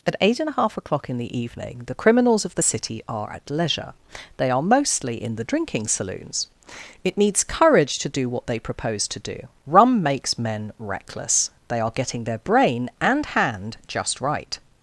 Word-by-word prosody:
At 175 - +1
eight 210 +6 +4
and 315 -1 -1
a 295 - -1
half 215 - 0
o'clock 150 -7 -4
in 125 - -4
the 120 +1 -7
evening 120 0 -9
the 130 - -8
criminals 225 - +5
of 190 -2 -8
the 170 - +1
city 110 -5 +1
are 105 0 -6
at - - -15
leisure. 155 +1 -1 0.4
They 130 - 0
are 125 +1 +1
mostly 195 - +2
in 115 -2 -6
the 115 - -6
drinking 315 +3 -3
saloons. - - -2 0.6
It 185 -1 -2
needs 205 -1 +4
courage 315 - +4
to 160 - -3
do 135 -3 -3
what 120 - -6
they 115 -2 -3
propose 110 -4 -3
to - - -6
do. - - -9 0.3
Rum 215 - +7
makes 140 -4 0
men 105 -3 -5
reckless. 100 -5 0 0.2
They 120 -1 -3
are 110 +1 -1
getting 125 -1 -4
their 115 -1 -4
brain 200 - +2
and 290 +4 +2
hand 115 - -1
just - - -3
right. - - -4
135 Hz, 190 wpm, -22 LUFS, -, 0.6 s, Rum